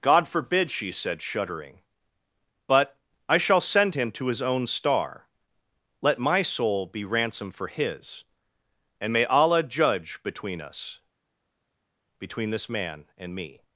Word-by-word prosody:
"God 170 0 +6
forbid!" 175 +1 0
she 95 -4 -4
said, - - -4
shuddering. - - -6 0.9
"But 135 0 +4 0.3
I 165 - +7
shall 180 +1 +5
send 200 -2 +4
him 125 -6 -1
to 130 - -6
his 120 -2 -1
own 130 0 0
star. - - -1 0.7
Let - - +2
my 150 +10 +3
soul 110 - 0
be 105 +4 -8
ransom 110 -1 -1
for - - -8
his! - - -5 0.8
And 105 +3 -2
may 115 +1 +5
Allah 165 +5 +5
judge 125 - 0
between 90 -5 -7
us, 70 - -10 1.2
between 110 -2 -6
this 110 0 -2
man 85 -10 -6
and 90 -2 -11
me." 85 -7 -10
115 Hz, 140 wpm, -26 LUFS, 100-155 Hz, 1.2 s, I